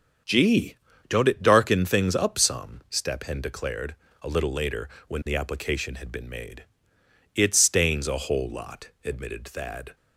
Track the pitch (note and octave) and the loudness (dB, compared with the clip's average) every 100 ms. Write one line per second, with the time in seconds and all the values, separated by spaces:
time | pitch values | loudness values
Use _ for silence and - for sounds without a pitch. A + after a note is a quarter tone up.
0 | _ _ - A2 G3 A3 - - _ _ | _ _ 2 4 6 4 2 -12 _ _
1 | _ G#2+ C3 - F#2+ G#2+ - F#2+ F2+ G#2 | _ 4 4 4 6 6 4 2 4 2
2 | F#2 - G#3+ - - B1+ G1+ A#1+ _ - | 2 2 0 2 0 0 -12 -18 _ -6
3 | - C2 - C#2+ C2 - C#2 A1+ C#2 - | -4 -6 -6 -6 -6 -6 -6 -6 -8 -12
4 | _ _ - D#2 D2 C#2+ D2 A#1 B1 - | _ _ -2 0 0 -2 -4 -4 -10 -16
5 | _ D2+ C#2+ D2 C#2 C#2+ - C#2+ - C2+ | _ -6 -2 -2 -2 -6 -2 -4 -4 -10
6 | B1+ A#1+ A#1+ A#1+ A#1 - - _ _ _ | -10 -10 -10 -12 -12 -16 -20 _ _ _
7 | _ _ _ - G#2 - - F#2+ E2 D2+ | _ _ _ 2 4 6 4 4 4 2
8 | C#2+ C2+ - C#2 B1 A#1 A1+ - - _ | -2 -4 0 -2 -2 -8 -12 -14 -18 _
9 | - C2 C2 A1 - - B1+ A#1 B1 - | -8 -6 -8 -10 -10 -10 -8 -10 -14 -20
10 | _ | _